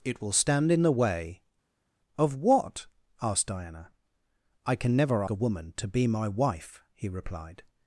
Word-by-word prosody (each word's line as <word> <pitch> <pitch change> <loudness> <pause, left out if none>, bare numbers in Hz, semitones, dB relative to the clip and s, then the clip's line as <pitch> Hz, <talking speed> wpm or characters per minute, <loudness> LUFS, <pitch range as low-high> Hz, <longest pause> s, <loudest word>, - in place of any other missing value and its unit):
"It 125 -3 -5
will 105 -1 -7
stand 145 +8 +4
in 170 -1 +5
the 165 -2 +5
way, 95 - -2 0.8
of 150 -2 +2
what?" 245 - +2 0.4
asked - - +1
Diana. 85 -3 -11 0.8
"I 125 0 +1
can 125 -1 0
never 125 -7 +2
a 105 -2 -4
woman 95 -9 -3
to 115 -1 -5
be 125 +5 +1
my 110 -1 -1
wife," 105 - -3
he - - -8
replied. 90 -3 -12
115 Hz, 160 wpm, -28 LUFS, 90-135 Hz, 0.8 s, in